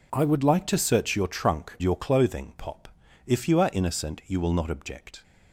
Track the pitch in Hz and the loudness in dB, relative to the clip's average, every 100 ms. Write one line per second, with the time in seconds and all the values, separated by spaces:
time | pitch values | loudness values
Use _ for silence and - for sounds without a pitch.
0 | _ 131 151 151 139 170 - 180 - 113 | _ -2 2 4 4 2 2 -2 2 2
1 | - 104 92 - 110 76 - - 90 87 | 2 -2 -2 0 0 0 -6 -2 -2 0
2 | - 131 123 69 67 - - - - _ | 0 2 2 0 -12 -12 -12 -12 -20 _
3 | _ _ - 123 - 160 185 95 90 - | _ _ -2 -2 2 2 2 0 -2 -2
4 | 78 80 - 92 85 87 80 71 - - | -8 -10 -6 -2 0 0 -2 -6 -8 -16
5 | - - _ _ _ | -16 -20 _ _ _